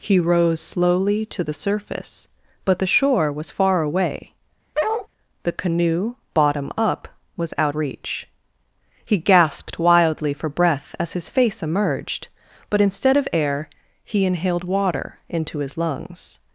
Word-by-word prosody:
He 195 Hz, -3 st, +4 dB
rose 170 Hz, -1 st, +3 dB
slowly 190 Hz, +6 st, +1 dB
to 185 Hz, -, -3 dB
the 150 Hz, -, -4 dB
surface, 205 Hz, +6 st, -4 dB, 0.4 s
but 190 Hz, -2 st, +2 dB
the 190 Hz, -, 0 dB
shore 215 Hz, -, +4 dB
was 150 Hz, +2 st, -6 dB
far 190 Hz, -3 st, +2 dB
away, 175 Hz, +5 st, -2 dB, 1.1 s
the 170 Hz, -, -1 dB
canoe, 170 Hz, +5 st, 0 dB, 0.2 s
bottom 145 Hz, -2 st, +2 dB
up, 225 Hz, -1 st, 0 dB, 0.3 s
was 170 Hz, -3 st, -4 dB
out 150 Hz, -2 st, +2 dB
reach. 150 Hz, -3 st, -4 dB, 0.8 s
He 210 Hz, -, +2 dB
gasped 175 Hz, -4 st, +4 dB
wildly 165 Hz, -3 st, +4 dB
for 155 Hz, +2 st, -5 dB
breath 150 Hz, -2 st, 0 dB
as 170 Hz, -1 st, -1 dB
his 175 Hz, -2 st, -4 dB
face 245 Hz, -7 st, +1 dB
emerged, 175 Hz, +6 st, -2 dB, 0.4 s
but 205 Hz, 0 st, +3 dB
instead 205 Hz, +7 st, +3 dB
of 280 Hz, -1 st, +2 dB
air 150 Hz, -2 st, -1 dB, 0.3 s
he 200 Hz, -3 st, 0 dB
inhaled 180 Hz, -1 st, 0 dB
water 190 Hz, 0 st, -2 dB
into 160 Hz, -2 st, -3 dB
his 140 Hz, +2 st, -5 dB
lungs. 165 Hz, -5 st, -5 dB
175 Hz, 140 wpm, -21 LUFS, 155-195 Hz, 1.1 s, He